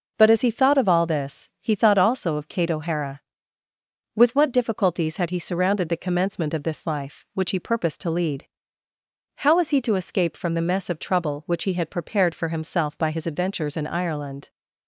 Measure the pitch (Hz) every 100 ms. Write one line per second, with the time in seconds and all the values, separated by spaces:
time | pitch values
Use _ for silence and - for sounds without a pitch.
0 | _ - 220 226 247 - 262 285 202 170
1 | 170 151 139 - - _ - 208 220 202
2 | 190 254 175 151 - - 170 156 156 151
3 | 143 135 _ _ _ _ _ _ _ _
4 | _ - 240 269 294 247 233 208 190 -
5 | 160 - 170 175 - 175 185 202 165 165
6 | 185 175 196 - 151 156 151 156 - 151
7 | 143 - _ - 185 185 - 233 165 -
8 | 175 165 170 139 - _ _ _ _ _
9 | _ _ _ - 285 339 330 277 240 196
10 | - - 175 - 175 165 165 190 - 160
11 | - 185 160 147 - 170 196 180 165 180
12 | - 208 180 - 165 160 156 180 151 _
13 | 156 156 165 147 185 - 151 156 147 175
14 | 180 151 143 139 - _ _ _